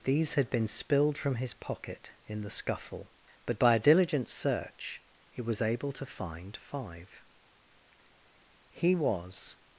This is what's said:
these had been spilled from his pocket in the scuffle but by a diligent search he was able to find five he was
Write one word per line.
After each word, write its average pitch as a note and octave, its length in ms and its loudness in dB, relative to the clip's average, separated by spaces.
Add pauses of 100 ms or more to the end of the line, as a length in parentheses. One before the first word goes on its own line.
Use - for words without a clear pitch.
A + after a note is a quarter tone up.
these D3 300 0
had C3+ 160 2
been A2+ 180 0
spilled D3 480 2
from C3+ 200 -2
his A#2+ 180 -4
pocket - 580 -10 (140)
in G#2+ 140 -6
the G2+ 100 -6
scuffle - 600 -4 (360)
but A#2 120 -2
by A#2+ 180 6
a A2+ 40 2
diligent D#3 500 4
search - 720 -4 (280)
he - 120 -8
was A2+ 180 -2
able A#2+ 320 0
to C3 140 -8
find F2+ 500 -8
five F2+ 680 -10 (1500)
he F3+ 260 2
was G2 600 -2 (220)